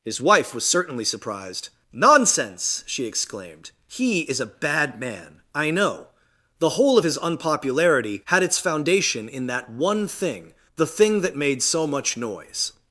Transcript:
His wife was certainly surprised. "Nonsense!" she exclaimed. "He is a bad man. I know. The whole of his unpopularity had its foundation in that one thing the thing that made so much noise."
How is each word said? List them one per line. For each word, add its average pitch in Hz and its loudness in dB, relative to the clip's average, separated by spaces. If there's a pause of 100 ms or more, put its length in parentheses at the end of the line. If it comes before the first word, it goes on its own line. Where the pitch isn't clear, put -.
His 110 -6
wife 156 4
was 113 -6
certainly 151 0
surprised. 98 -8 (240)
"Nonsense!" 165 2
she - -6
exclaimed. 90 -8 (160)
"He 233 -2
is 139 -4
a 127 -2
bad 147 -2
man. 110 -10 (120)
I 151 0
know. 160 0 (520)
The 160 4
whole 254 6
of 180 6
his 156 0
unpopularity 143 0
had 185 4
its 175 0
foundation 156 0
in 127 -8
that 123 -6
one 190 0
thing 110 -6 (220)
the 160 2
thing 214 2
that 165 -2
made 139 0
so 160 0
much 139 -2
noise." 104 -6 (180)